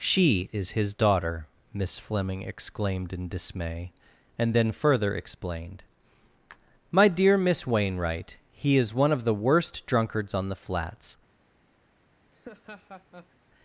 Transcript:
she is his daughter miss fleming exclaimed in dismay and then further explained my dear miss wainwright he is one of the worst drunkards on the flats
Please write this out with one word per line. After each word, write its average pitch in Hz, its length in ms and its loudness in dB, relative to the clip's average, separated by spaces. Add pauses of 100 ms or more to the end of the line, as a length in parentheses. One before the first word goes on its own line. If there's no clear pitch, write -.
she 117 480 2
is 98 200 -4
his 104 240 -2
daughter 85 520 2 (240)
miss 98 280 -4
fleming 95 420 -4
exclaimed 98 720 -4
in 90 140 -6
dismay 85 680 -6 (420)
and 117 200 0
then 113 160 4
further 104 420 2
explained 87 720 -8 (1080)
my 196 160 6
dear 190 300 4
miss 180 300 0
wainwright 92 720 -2 (160)
he 139 220 2
is 117 180 0
one 139 160 2
of 127 140 -2
the 113 80 2
worst 127 540 0
drunkards 110 480 -2
on 95 140 -2
the 95 80 -4
flats - 600 -6 (2500)